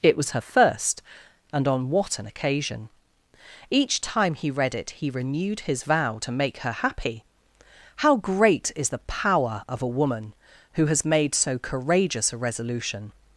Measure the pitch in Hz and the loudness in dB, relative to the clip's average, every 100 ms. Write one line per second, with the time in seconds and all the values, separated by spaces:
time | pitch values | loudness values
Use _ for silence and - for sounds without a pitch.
0 | 165 151 147 123 - 254 202 - - - | 6 4 -2 -4 0 4 4 4 -4 -6
1 | - - - _ _ 147 139 131 127 175 | -10 -20 -20 _ _ 0 2 0 2 0
2 | 196 - 101 - 147 143 139 117 110 _ | 0 -6 -8 -4 -2 -2 -2 -8 -12 _
3 | _ _ _ _ - - - 269 269 - | _ _ _ _ -20 -20 0 2 2 -2
4 | - 220 190 147 151 135 131 117 - - | -2 0 0 0 -2 0 0 -2 -8 -6
5 | 147 127 127 147 196 214 - 131 143 156 | -6 -4 -2 -2 -2 -4 -2 -4 0 0
6 | 135 110 - 127 139 - 127 113 262 - | 0 -4 -4 -2 -2 -2 -6 -2 -2 -2
7 | 123 113 _ _ _ _ - - - - | -6 -6 _ _ _ _ -20 -20 -20 0
8 | 302 262 190 190 220 147 - - 135 123 | 4 4 2 4 6 4 -2 -6 -6 -6
9 | - - 208 180 120 104 - 123 127 123 | -8 -4 2 2 2 -4 -8 -4 -2 0
10 | 147 117 107 - _ - _ - 151 160 | 0 0 -8 -18 _ -20 _ 0 2 2
11 | 156 156 147 - - 127 - 135 131 180 | 2 2 2 0 -2 -4 -4 -4 2 2
12 | 190 117 - 117 120 110 117 120 - 104 | 4 0 -2 -2 -4 -4 -4 -4 -4 -8
13 | 107 - _ | -12 -16 _